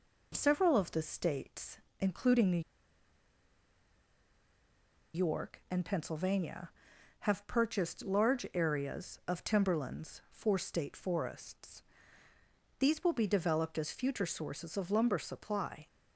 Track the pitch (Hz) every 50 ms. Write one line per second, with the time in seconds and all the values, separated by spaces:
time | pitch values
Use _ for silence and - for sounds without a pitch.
0 | _ _ _ _ _ _ - - - 285 294 - 381 349 294 214 180 - - 160
1 | 156 - - - - 170 143 135 - - _ - - - - - _ _ _ _
2 | 196 190 170 - - 254 247 240 214 185 180 170 160 _ _ _ _ _ _ _
3 | _ _ _ _ _ _ _ _ _ _ _ _ _ _ _ _ _ _ _ _
4 | _ _ _ _ _ _ _ _ _ _ _ _ _ _ _ _ _ _ _ _
5 | _ _ - 170 185 160 151 - - - - - _ _ 185 180 175 - 208 165
6 | - - 165 151 180 185 196 196 180 - - - 175 - _ - - - - -
7 | - - _ _ - 214 196 - - - - 240 233 226 - 208 175 - - -
8 | 240 196 190 202 214 233 269 247 - - - 180 165 160 147 143 143 139 135 143
9 | 170 - - - _ - 175 - - - 220 208 202 185 175 156 135 120 139 147
10 | 156 - - - _ _ - - - 226 196 180 - - - 175 143 143 - -
11 | - 190 175 165 131 120 - - - - - _ - - - - _ _ _ -
12 | - - - - - - _ _ _ _ _ _ _ _ _ _ 262 277 311 -
13 | - 349 285 - 220 185 214 185 156 175 156 160 160 160 - 160 151 - - -
14 | - 269 - - 190 - - - 160 147 156 - - 165 - 202 180 170 202 214
15 | 233 240 208 156 - - - - - - 208 202 165 127 123 - 156 _ _ _
16 | _ _ _